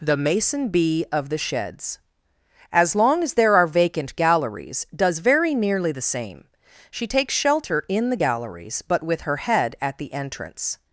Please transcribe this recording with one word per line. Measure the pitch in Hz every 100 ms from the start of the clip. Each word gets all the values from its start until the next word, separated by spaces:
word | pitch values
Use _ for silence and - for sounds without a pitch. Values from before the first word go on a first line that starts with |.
The | 151 143
Mason | 143 190 - 285 254
bee | 175 165 160 -
of | 156 139
the | 151
Sheds, | - 127 98 - - - _ _ _ _ _ _ _
as | 170 175
long | 208 233 330
as | 320
there | - 220
are | 202 175
vacant | 165 175 165 139
galleries, | - 165 170 127 101 69 - -
does | 143 185 160
very | 196 294 330
nearly | 269 202 196 175
the | 135
same: | - 127 110 76 _ _ _ - -
she | -
takes | 233 269 269
shelter | - 285 302 - 156 -
in | 196 247
the |
galleries, | 240 147 117 117 85 87 -
but | - -
with | 160 165
her | - 143
head | - 214 117 -
at | 139 -
the | 147
entrance. | 143 139 - 80 - - - _